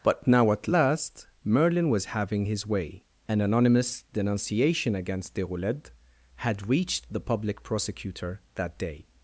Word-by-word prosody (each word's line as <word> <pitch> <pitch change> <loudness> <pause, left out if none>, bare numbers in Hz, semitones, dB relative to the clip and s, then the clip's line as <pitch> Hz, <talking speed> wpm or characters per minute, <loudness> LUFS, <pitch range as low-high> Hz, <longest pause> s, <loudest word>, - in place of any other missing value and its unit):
But - - +1
now 120 -3 +7
at 105 0 -2
last 155 -3 +2 0.2
Merlin 165 +9 +4
was 105 -6 +2
having 105 -1 -2
his 105 0 -3
way. 95 -8 -3 0.2
An 105 -1 +1
anonymous 120 +3 +4
denunciation 110 +6 +1
against 95 0 -6
Déroulède 95 - -4 0.5
had 105 -3 -3
reached 170 +8 0
the - - -3
Public 110 -4 -3
Prosecutor 95 -3 -5
that 85 -2 -5
day. 75 -6 -8
105 Hz, 135 wpm, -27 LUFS, 100-125 Hz, 0.5 s, now